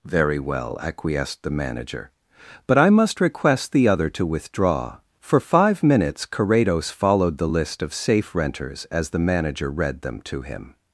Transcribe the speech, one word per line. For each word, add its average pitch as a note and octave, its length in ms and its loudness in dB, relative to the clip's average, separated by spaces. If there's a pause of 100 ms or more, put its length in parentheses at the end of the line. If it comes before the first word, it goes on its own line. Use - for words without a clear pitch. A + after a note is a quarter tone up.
"Very D2+ 340 0
well," C2+ 420 -6
acquiesced D2 600 -6
the C#2+ 80 -6
manager. B1 600 -6 (540)
"But B2+ 120 4
I D#3 120 6
must G#3+ 320 4
request D#3 500 0
the B2+ 160 4
other E2 220 2
to F#2 160 -2
withdraw." D#2 720 -2 (220)
For - 200 2
five F#3+ 440 2
minutes A2 420 2
Carrados G2+ 640 0
followed F#2+ 480 2
the E2 100 -2
list D#2+ 360 -2
of D2 120 -6
safe - 400 -2
renters C#2 520 -6
as E2 240 -4
the F2 100 -2
manager D#2+ 500 0
read C#2+ 320 -4
them A#1 200 -8
to - 200 -8
him. B1+ 340 -14 (180)